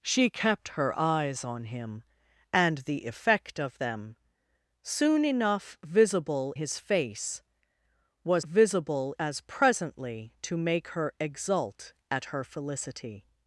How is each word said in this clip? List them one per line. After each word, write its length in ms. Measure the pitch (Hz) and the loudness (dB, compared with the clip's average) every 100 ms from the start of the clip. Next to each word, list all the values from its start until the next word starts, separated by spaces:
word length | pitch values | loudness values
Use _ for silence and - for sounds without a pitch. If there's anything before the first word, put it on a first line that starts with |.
She 280 | - - 247 | 0 4 2
kept 400 | - 220 208 - | 4 0 0 -4
her 280 | - 135 - | -2 -2 2
eyes 460 | 160 160 143 131 | 2 2 0 -4
on 220 | 123 120 | -6 -8
him, 380 | 113 123 113 107 - _ _ _ _ | -8 -8 -8 -10 -14 _ _ _ _
and 280 | 185 175 147 | 2 4 0
the 260 | 131 147 | -4 -4
effect 540 | 117 - - 214 - - | -6 -2 2 2 0 -6
of 180 | 139 _ | -6 _
them, 400 | 123 110 107 113 _ _ _ _ _ _ | -4 -4 -10 -18 _ _ _ _ _ _
soon 420 | - - 294 311 | -10 0 2 4
enough 540 | 302 254 214 202 - - | 2 2 2 0 -4 -18
visible 720 | 151 185 220 190 156 143 135 | 0 4 6 4 0 -2 -2
his 260 | 143 151 - | -4 -8 -8
face, 640 | - 196 123 98 - - _ _ _ _ _ _ _ _ | 0 0 0 -6 -10 -10 _ _ _ _ _ _ _ _
was 220 | 165 175 | 0 0
visible 720 | 160 180 220 190 151 143 135 - | 2 6 6 4 0 -2 -2 -2
as 240 | 156 143 | -4 -4
presently 920 | - - 269 - 156 - 127 113 113 _ | -12 4 4 4 -4 -8 -8 -8 -12 _
to 140 | - 170 | -6 -2
make 320 | 165 165 - | 0 0 -2
her 260 | 170 151 _ | -4 -4 _
exult 720 | 156 139 - 185 113 - - _ _ | -8 -6 0 0 0 -8 -20 _ _
at 160 | 135 - | -4 -2
her 160 | 143 | -6
felicity. 840 | 127 156 143 139 - - 120 101 _ _ | -6 -8 -6 -6 -8 -10 -12 -14 _ _